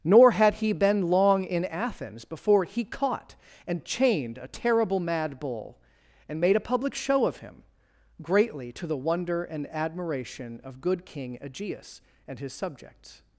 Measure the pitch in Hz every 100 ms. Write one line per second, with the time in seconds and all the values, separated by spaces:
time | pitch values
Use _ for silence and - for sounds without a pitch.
0 | 156 214 254 180 214 214 220 160 196 208
1 | 175 180 196 190 185 175 180 170 233 -
2 | 117 110 - 180 - 202 180 233 226 -
3 | 277 220 - - - - - 170 - -
4 | 254 185 117 117 127 - 240 226 208 190
5 | 170 165 156 135 143 117 - - _ _
6 | _ _ - 151 175 202 214 240 269 -
7 | - 277 208 - 101 - _ _ _ _
8 | _ - 160 196 233 151 123 - 160 143
9 | 147 170 175 170 175 156 143 156 160 170
10 | 170 139 123 - 120 117 131 131 175 185
11 | - 147 127 123 143 131 202 131 - -
12 | _ _ - 127 139 - 185 139 - _
13 | - - _